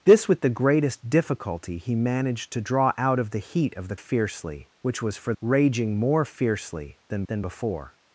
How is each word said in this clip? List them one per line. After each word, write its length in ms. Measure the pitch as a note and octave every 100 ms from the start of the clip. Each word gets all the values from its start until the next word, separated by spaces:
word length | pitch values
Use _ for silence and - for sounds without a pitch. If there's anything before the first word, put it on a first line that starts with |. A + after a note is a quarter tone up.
This 240 | F3+ G#3+ -
with 140 | F3+
the 80 | C3+
greatest 640 | A#2 C3+ D3+ C#3+ - A#2
difficulty 640 | D#3 - C3+ G#2 E2+ - F2
he 160 | B2
managed 580 | A#2 A#2+ B2+ C3 A#2 -
to 80 | A#2+
draw 300 | G#2 C3 C3 -
out 220 | C3 B2+
of 100 | A2
the 160 | G#2+
heat 300 | - E3+ C#3
of 120 | - F#2
the 80 |
fiercely, 720 | G2+ - B2 G#2 - E2 D2 - _
which 200 | B2+ B2
was 140 | A2+ -
for 160 | - A2
raging 580 | A2+ C3+ D3 A#2+ A2 G#2
more 240 | A#2+ D#3
fiercely 760 | D3 - A#2+ G#2 - D#2+ D2 - _
than 160 | G#2 F#2+
than 160 | G#2+
before. 560 | F#2 - A#2 E2 C#2 _ _